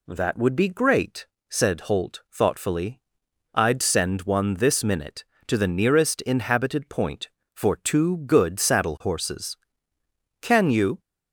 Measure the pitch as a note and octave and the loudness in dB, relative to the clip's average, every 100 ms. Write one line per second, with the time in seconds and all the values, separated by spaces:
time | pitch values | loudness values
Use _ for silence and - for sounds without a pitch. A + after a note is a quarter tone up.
0 | - F2+ F2+ G#2+ B2 C3 F#3+ F#3 C4 F3+ | -12 -4 -4 0 0 0 -2 0 2 2
1 | - - - _ _ - A2 E2+ - G2+ | -2 -10 -18 _ _ -2 0 -2 -2 -2
2 | - - _ - G#2 - G2+ E2+ F#2+ C3 | -2 -12 _ 0 0 0 -6 -4 -6 -10
3 | _ _ _ _ _ - A2 B2+ - G#2+ | _ _ _ _ _ 0 2 2 2 2
4 | F2+ F#2+ F#2 G2 G2+ F#2 B2+ - G#2+ F2+ | 2 -2 0 0 0 0 0 0 -2 -2
5 | D2 - - _ - A#2 G2 F2 A2+ D3+ | -4 -16 -20 _ -4 0 0 2 2 4
6 | D#3 - - C3 A#2 A#2+ A#2+ D3 - - | 2 -2 -2 -2 0 0 0 -4 -6 -4
7 | F2 C#2 - _ _ - G#2+ E2 - D3 | -4 -4 -14 _ _ -2 0 0 0 0
8 | E3 F3 C3+ D3+ E2+ F#2+ - A#2 F2 D2 | 0 -2 2 4 4 -2 0 0 0 -4
9 | - D#2+ - - - - _ _ _ _ | -4 -4 -6 -8 -10 -14 _ _ _ _
10 | _ _ _ _ - A#3 F3+ A2+ G2+ E3 | _ _ _ _ 2 4 4 4 2 0
11 | _ _ _ | _ _ _